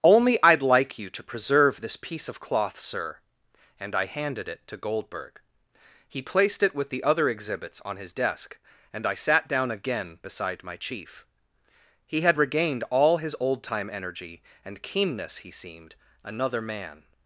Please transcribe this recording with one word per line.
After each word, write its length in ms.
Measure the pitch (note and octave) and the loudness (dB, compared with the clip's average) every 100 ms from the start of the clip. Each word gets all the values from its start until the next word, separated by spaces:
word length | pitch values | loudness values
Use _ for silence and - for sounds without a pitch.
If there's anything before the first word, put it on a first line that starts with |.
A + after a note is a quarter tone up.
"Only 380 | E3 A3 B3 A#3+ | 10 8 6 6
I'd 220 | E3 D#3+ | 6 6
like 340 | C3+ B2+ C3+ - | 6 4 4 -6
you 140 | G2 | -12
to 120 | - | -12
preserve 580 | - A2+ - C#3+ C#3+ A#2+ | -10 -10 2 6 6 4
this 140 | A2+ | -10
piece 320 | - - E3 - | -10 -10 -8 -8
of 120 | - | -10
cloth, 400 | - A#2+ G2+ - | -2 0 0 -4
sir," 380 | - G2+ E2 D2+ _ _ _ _ _ _ | -8 -6 -6 -10 _ _ _ _ _ _
and 140 | G2+ | -4
I 120 | F#2+ | -2
handed 440 | G2 D3 D3 A2+ F2+ | -2 -4 -4 -6 -8
it 160 | E2+ - | -12 -12
to 100 | G2+ | -8
Goldberg. 640 | A2 A2 G#2 E2+ C#2 - _ _ _ _ - _ _ | -4 -4 -4 -12 -12 -18 _ _ _ _ -20 _ _
He 160 | C3+ | -10
placed 400 | - F#3 G3+ - | 0 2 2 2
it 100 | G3 | 0
with 160 | C#3 C#3 | 0 -4
the 140 | B2+ | 0
other 260 | C#3 D#3+ D3 | 2 4 2
exhibits 520 | G#2+ G#2 F#2+ E2 - | 0 -6 -6 -8 -12
on 160 | G2+ G2 | -10 -10
his 140 | F#2 | -10
desk, 460 | - A#2+ E2+ - - _ _ _ | -2 -2 -2 -12 -18 _ _ _
and 140 | G#2+ | -4
I 80 | G#2+ | -4
sat 340 | G2+ - D#3 - | -2 2 2 2
down 220 | C3+ B2+ | -2 -2
again 480 | G#2+ C3 A#2+ F2+ E2 | -4 -4 -4 -4 -10
beside 400 | F#2+ - F#2+ F#2 | -14 -6 -6 -6
my 120 | F#2 | -10
chief. 520 | F2 - A#2+ E2 - _ _ _ _ _ _ _ _ _ | -10 -10 -10 -14 -20 _ _ _ _ _ _ _ _ _
He 140 | D#3 | 2
had 180 | E3+ D3+ | 4 4
regained 480 | C#3+ D3 E3 B2+ | 2 2 0 -2
all 320 | A#2 C3 D3 E3 | 0 4 6 4
his 180 | D#3 - | 0 -2
old 200 | C3 C3 | 0 -2
time 260 | - A2 G2 | -2 -6 -4
energy 540 | G2+ F2+ E2+ F2 E2+ _ _ | -6 -8 -10 -14 -16 _ _
and 200 | G2 G2+ | -14 -14
keenness 560 | - G3 G3 A2+ E2 - | -6 -2 -2 -2 -8 -10
he 100 | F2+ | -12
seemed 460 | - F2+ E2 D#2+ - _ _ | -14 -14 -16 -20 -20 _ _
another 380 | G#2 A2 C3 A#2 | -12 -4 -2 -2
man. 440 | A2+ G#2+ F2 D2+ _ _ | -6 -8 -10 -14 _ _